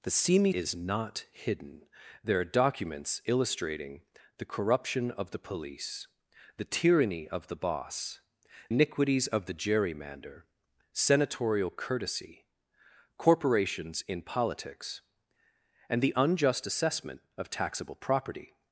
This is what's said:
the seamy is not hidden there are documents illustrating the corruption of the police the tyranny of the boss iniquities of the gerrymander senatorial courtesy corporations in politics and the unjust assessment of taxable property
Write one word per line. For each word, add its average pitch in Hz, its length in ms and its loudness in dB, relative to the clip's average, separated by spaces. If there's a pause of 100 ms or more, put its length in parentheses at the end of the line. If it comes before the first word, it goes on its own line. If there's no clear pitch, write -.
the 92 80 -2
seamy 101 420 6
is 87 220 -2
not 98 560 -4
hidden 78 560 -6 (380)
there 101 160 2
are 90 40 0
documents 85 840 0
illustrating 78 760 -2 (360)
the - 80 -8
corruption 120 680 0
of 98 180 -6
the - 80 -8
police - 720 -10 (480)
the 104 80 -8
tyranny 117 640 2
of 90 180 -4
the 87 100 -6
boss - 640 -4 (500)
iniquities 139 580 2
of 107 160 0
the 92 100 -8
gerrymander 76 920 -4 (500)
senatorial 113 760 2
courtesy - 760 -8 (720)
corporations 107 880 2
in 87 140 -4
politics - 800 -6 (880)
and 117 120 2
the 135 140 2
unjust 147 500 2
assessment - 560 -2 (160)
of 95 120 -6
taxable - 460 -4
property - 560 -2 (200)